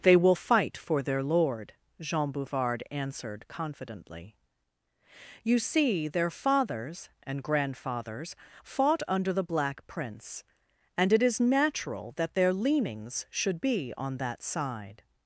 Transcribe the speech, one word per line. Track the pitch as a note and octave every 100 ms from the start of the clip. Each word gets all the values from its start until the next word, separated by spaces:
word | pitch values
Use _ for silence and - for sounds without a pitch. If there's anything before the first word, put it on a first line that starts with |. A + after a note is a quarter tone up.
"They | F#3
will | F3+ F3+
fight | F3+ - A3+ D3 -
for | - D3+
their | C3+ C3+
lord," | C#3 E3+ D#3 A2+ G#2 _ _ _
Jean | D#3 E3 D3
Bouvard | C#3 C3+ C3+ B2 A#2+ -
answered | C#3+ C#3 - A2+ G#2 -
confidently. | - D#3+ C#3+ B2+ G#2 - E2 F#2+ _ _ _ _ _ _ _ _ - - -
"You | A3 A#3+
see | - D#4+ C#4+ F3+ D3+
their | E3+ E3+
fathers | - C4+ C#4 A3 A#2 B2 F3 - _
and | - C#3
grandfathers | C3 D3+ C#3 C3 C#3 B2 A2+ A2 E3 - - -
fought | - - C4+ D#4+ -
under | F#3+ F#3+
the | F#3
Black | F3 D#3+ C#3+ C3+ -
Prince, | - B2 G#2+ - - _ _ _ _ _ -
and | F#3
it | G#3+
is | B3 A3+
natural | A#3+ - G3+ - - G2+ G#2 C#3
that | E3
their | - F#3
leanings | F#3 B3 D4+ F3+ A2 A2 - -
should | - G3 E3+
be | C4+ A3+ B2+ -
on | C3+ C3
that | B2+ -
side. | - F3 C#3 A2+ G2+ G#2+ _ _